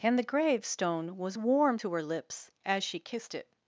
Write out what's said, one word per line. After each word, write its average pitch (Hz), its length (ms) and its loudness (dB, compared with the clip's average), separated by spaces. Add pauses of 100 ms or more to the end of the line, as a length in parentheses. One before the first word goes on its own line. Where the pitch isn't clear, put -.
And 240 140 4
the 247 60 2
gravestone 196 920 0
was 185 200 -4
warm 254 420 4
to 208 200 -4
her 165 80 0
lips - 480 -6 (160)
as 196 160 0
she - 160 -6
kissed - 360 -10
it. - 140 -10 (200)